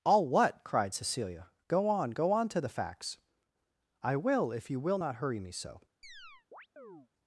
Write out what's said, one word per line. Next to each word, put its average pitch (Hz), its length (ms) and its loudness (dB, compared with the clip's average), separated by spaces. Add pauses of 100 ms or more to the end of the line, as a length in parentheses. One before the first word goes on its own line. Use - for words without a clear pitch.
"All 185 240 6
what?" 180 360 4
cried 101 320 0
Cecilia; 92 560 -6 (180)
"go 196 220 2
on, 165 220 0
go 160 220 0
on 220 180 2
to 180 120 -2
the 143 60 -4
facts." - 500 -6 (840)
"I 135 160 0
will, 190 360 2
if - 180 -6
you 131 100 -2
will 190 200 0
not 147 180 -2
hurry 123 240 -4
me 90 120 -10
so. - 280 -12 (1500)